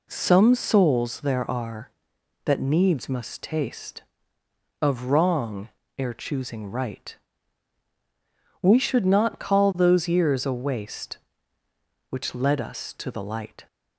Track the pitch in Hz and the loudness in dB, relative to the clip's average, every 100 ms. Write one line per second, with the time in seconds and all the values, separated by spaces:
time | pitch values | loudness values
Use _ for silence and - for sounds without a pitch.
0 | _ - - 180 226 247 - 214 175 123 | _ -10 4 6 6 4 4 4 6 4
1 | 120 - 143 127 - 127 113 110 113 _ | 0 -4 -2 -2 -2 -4 -4 -10 -14 _
2 | _ _ _ _ - 143 135 156 190 151 | _ _ _ _ -2 0 2 2 2 0
3 | - 127 - - - 160 123 - - - | -4 -6 -6 -14 -6 -4 -4 -8 -16 -18
4 | _ _ _ _ _ _ _ _ 147 123 | _ _ _ _ _ _ _ _ -2 -2
5 | 123 143 180 160 113 101 101 _ _ - | 0 2 2 0 -2 -8 -10 _ _ -8
6 | 131 117 - 135 127 113 101 117 123 - | -6 -6 -6 -6 -6 -10 -8 -6 -6 -8
7 | - - _ _ _ _ _ _ _ _ | -18 -20 _ _ _ _ _ _ _ _
8 | _ _ _ _ _ _ 180 247 - 247 | _ _ _ _ _ _ 4 4 4 0
9 | 185 196 226 - - 196 202 180 180 180 | 4 2 2 -4 0 2 2 2 4 4
10 | 170 180 160 131 143 123 135 123 104 - | 2 0 2 0 -2 -4 -4 -4 -6 -12
11 | - - _ _ _ _ _ _ _ _ | -14 -16 _ _ _ _ _ _ _ _
12 | _ 135 - 123 139 139 110 - - - | _ -8 -6 -2 0 0 -4 -10 -14 -10
13 | - 117 98 110 107 - - _ _ | -8 -6 -6 -8 -8 -16 -20 _ _